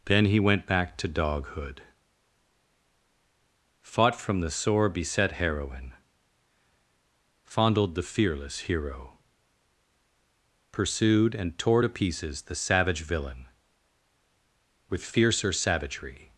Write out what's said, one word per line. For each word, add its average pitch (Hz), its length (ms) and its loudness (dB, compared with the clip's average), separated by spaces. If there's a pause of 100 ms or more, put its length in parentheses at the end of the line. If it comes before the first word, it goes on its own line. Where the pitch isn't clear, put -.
Then 104 200 6
he 104 140 4
went 101 260 4
back 90 320 0
to - 100 -6
doghood, 76 720 -4 (2000)
fought 120 340 2
from 95 260 -2
the 82 100 -2
sore 107 380 2
beset 90 440 0
heroine, 69 600 -4 (1500)
fondled 107 500 2
the 90 80 -2
fearless 73 560 -2
hero, 69 580 -6 (1500)
pursued 110 640 2
and 87 220 -6
tore 117 260 4
to 120 80 0
pieces 82 540 -4
the 87 120 -12
savage 90 480 0
villain 69 440 -6 (1400)
with 90 140 -4
fiercer 113 500 2
savagery. 71 760 -4 (100)